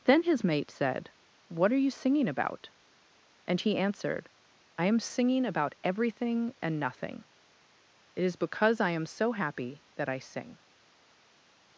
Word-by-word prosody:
Then 285 +6 +8
his 325 -9 +2
mate 150 -6 +1
said, - - -2 0.4
"What 180 +4 +3
are 270 +1 +4
you 275 - +3
singing 265 +3 +2
about?" - - -3 0.7
And 180 0 +1
he 210 0 +2
answered, 195 +2 -2 0.5
"I 165 - +1
am 220 +4 +5
singing 255 +3 +2
about 160 -10 -1
everything 235 +4 0
and 160 -2 -1
nothing. 125 -3 -5 0.9
It - - -1
is 185 -1 +1
because 215 +7 +2
I 190 -5 +3
am 160 -1 -2
so 220 +8 -1
happy 145 - -5
that 145 -2 -3
I 130 - -2
sing." 130 - -12
200 Hz, 150 wpm, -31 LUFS, 165-240 Hz, 0.9 s, Then